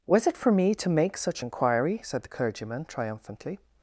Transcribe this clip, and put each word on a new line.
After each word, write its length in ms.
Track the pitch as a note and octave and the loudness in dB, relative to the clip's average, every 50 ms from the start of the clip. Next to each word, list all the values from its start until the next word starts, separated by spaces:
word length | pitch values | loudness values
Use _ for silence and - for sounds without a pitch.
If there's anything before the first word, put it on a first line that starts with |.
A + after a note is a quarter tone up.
| _ | _
"Was 180 | - E3+ A3+ A#3+ | 4 2 4 4
it 100 | F4+ - | 2 -2
for 160 | - - B3+ | 2 2 4
me 220 | G#3 F#3+ F3+ G3 G#3+ | 4 6 4 4 2
to 160 | - - F3+ | 0 0 2
make 260 | E3 D#3 D#3+ G3 - | 2 4 2 2 -2
such 280 | - - - B2+ - | -4 -4 -4 -4 -4
inquiry?" 600 | B2 A#2+ - - C3+ B2 A#2+ A#2 C3 E3 G#3 A3+ - | -8 -8 -2 0 2 4 4 2 2 0 -2 -4 -6
said 180 | - - B2+ | -6 -6 -6
the 60 | - - | -6 -8
clergyman, 560 | - - B2+ A2+ G2+ - G#2+ A2 A#2 C3 D#3+ | -6 -2 -2 -2 -2 -4 -8 -8 -8 -8 -8
triumphantly. 760 | - - - A#2 G#2+ A2 A2 - - G#2 - - D3+ F#3+ - _ _ _ _ | -8 -6 -6 -4 -4 -6 -8 -10 -14 -16 -10 -10 -10 -10 -10 _ _ _ _